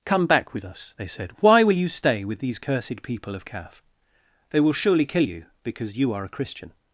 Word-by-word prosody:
"Come 190 -3 +2
back 160 -5 +3
with 105 -5 -8
us," 95 - -14
they - - -9
said. 95 - -8
"Why 220 +2 +8
will 205 -3 +4
you 180 0 0
stay 110 -10 0
with 105 +2 -7
these 125 -4 -5
cursed 130 -3 -5
people 105 -4 -9
of 95 - -13
Kaf? - - -14 0.7
They 150 - +1
will 150 +1 +4
surely 165 -1 +2
kill 170 +4 +1
you 85 -2 -12 0.2
because 110 0 -9
you 135 -3 +1
are 100 -1 -6
a 95 - -12
Christian." - - -9
130 Hz, 225 wpm, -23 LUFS, -, 0.7 s, Why